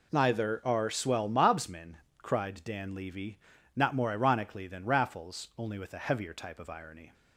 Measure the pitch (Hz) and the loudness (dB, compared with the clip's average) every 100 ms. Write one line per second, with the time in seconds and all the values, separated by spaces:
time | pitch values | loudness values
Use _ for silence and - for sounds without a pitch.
0 | _ 151 131 110 107 113 127 113 110 - | _ 4 4 4 0 0 2 2 2 0
1 | 131 120 104 120 185 202 - 85 82 80 | 0 2 2 4 6 4 -2 -10 -14 -18
2 | _ _ - 120 98 95 113 101 98 95 | _ _ -2 0 0 -8 -8 -6 -6 -6
3 | 95 90 101 107 - - _ - 139 135 | -8 -8 -10 -12 -20 -20 _ 2 4 4
4 | 120 104 131 117 104 101 92 92 98 139 | 0 2 4 2 0 -8 -10 -8 2 2
5 | 120 92 85 - - - 113 101 92 87 | 2 -4 -12 -12 -12 -8 -8 -6 -8 -10
6 | - 120 90 85 92 82 82 80 80 78 | -2 -2 -2 -8 -12 -12 -12 -12 -14 -18
7 | 82 _ _ | -20 _ _